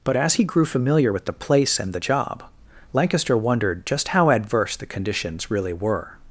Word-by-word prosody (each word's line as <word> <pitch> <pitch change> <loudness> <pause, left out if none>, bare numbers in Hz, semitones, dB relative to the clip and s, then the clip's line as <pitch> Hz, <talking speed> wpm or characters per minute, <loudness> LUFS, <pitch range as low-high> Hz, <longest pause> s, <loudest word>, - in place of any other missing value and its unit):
But 130 - 0
as 160 +6 +3
he 240 - +4
grew 170 -5 +2
familiar 135 -2 +2
with 95 -2 -5
the - - -5
place 140 -3 +2
and 95 - -5
the 90 - -5
job, 85 - -2 0.5
Lancaster 175 -7 +2
wondered 110 -6 -1
just 140 +1 -1
how 175 -4 +4
adverse 110 -6 +1
the - - -12
conditions 95 -3 -5
really 95 -4 -2
were. 105 +5 -4
120 Hz, 190 wpm, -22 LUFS, 100-150 Hz, 0.5 s, he